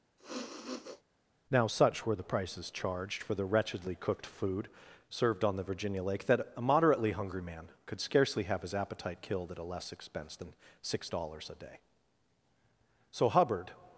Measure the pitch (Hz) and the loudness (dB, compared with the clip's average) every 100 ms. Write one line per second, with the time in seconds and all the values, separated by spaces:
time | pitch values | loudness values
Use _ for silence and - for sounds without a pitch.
0 | _ _ - 254 - - 240 - - - | _ _ -12 -10 -10 -12 -10 -10 -10 -18
1 | _ _ _ _ _ 127 110 - 131 - | _ _ _ _ _ 2 2 6 6 6
2 | - 98 - 110 92 - 85 - 98 90 | -2 -2 0 -2 -2 -8 -10 -4 -4 -2
3 | 98 - - 98 95 110 - 101 90 87 | -4 -8 -4 -2 4 4 4 -4 -6 -4
4 | - 98 - - 98 95 110 - - - | -2 -2 -6 -4 -2 -2 -6 -14 -20 -20
5 | _ - 120 98 107 95 95 92 104 95 | _ 0 0 4 2 0 -4 -4 -2 -2
6 | 92 98 - 120 - - 120 147 160 135 | -2 -2 4 2 2 -2 4 6 8 6
7 | 110 98 98 92 87 82 - - - 104 | 2 0 -4 -6 -6 -10 -14 -18 -12 -8
8 | - 143 131 - 98 95 90 101 98 92 | 2 4 4 2 0 -2 -2 -4 -4 -4
9 | 92 87 - 95 87 87 85 90 - 87 | -6 -8 -4 -4 -4 -8 -8 -8 -8 -12
10 | - 82 78 - 87 - - _ - 139 | -10 -10 -10 -12 -14 -14 -20 _ -4 -4
11 | - 90 80 78 - - 71 - _ _ | -2 -4 -4 -8 -12 -14 -16 -18 _ _
12 | _ _ _ _ _ _ _ _ _ _ | _ _ _ _ _ _ _ _ _ _
13 | _ - 123 165 160 95 90 - - | _ 0 4 6 4 0 -4 -16 -20